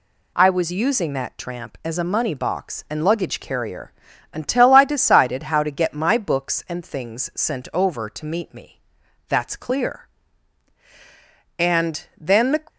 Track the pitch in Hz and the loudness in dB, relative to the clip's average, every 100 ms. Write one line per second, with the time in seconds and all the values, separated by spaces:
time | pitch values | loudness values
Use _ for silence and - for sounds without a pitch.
0 | _ _ _ - 190 180 170 180 254 262 | _ _ _ 2 4 4 -2 -2 -2 0
1 | 160 139 127 - - 123 117 - 165 165 | -2 -2 -6 -8 -10 -10 -12 -8 -6 -2
2 | 170 208 240 139 123 85 - - - 156 | 0 0 0 -2 -2 -4 -8 -16 -8 0
3 | 165 220 175 - - 127 113 87 57 _ | 2 2 0 -6 -6 -4 -4 -8 -12 _
4 | - - _ 151 151 247 247 269 277 285 | -20 -20 _ -8 -2 4 8 8 6 -2
5 | - 180 127 131 139 151 151 139 160 147 | 4 4 4 -2 0 0 0 0 -2 0
6 | 160 226 190 135 - - - 175 - 139 | 0 0 0 -2 -2 -10 -6 -8 -6 -8
7 | 120 113 - - - 131 123 175 190 131 | -8 -10 -10 -6 -6 -6 -4 -2 0 -2
8 | 107 - 151 170 - 117 - _ _ _ | -8 -8 -6 -6 -8 -14 -18 _ _ _
9 | _ _ _ 131 - - - 269 226 - | _ _ _ -2 -2 -12 -4 -2 -2 -6
10 | - _ _ _ _ _ _ _ _ - | -20 _ _ _ _ _ _ _ _ -20
11 | - - _ _ _ - 175 170 165 151 | -20 -20 _ _ _ -2 0 2 0 -4
12 | - _ 156 202 247 302 - | -14 _ 2 2 4 0 -4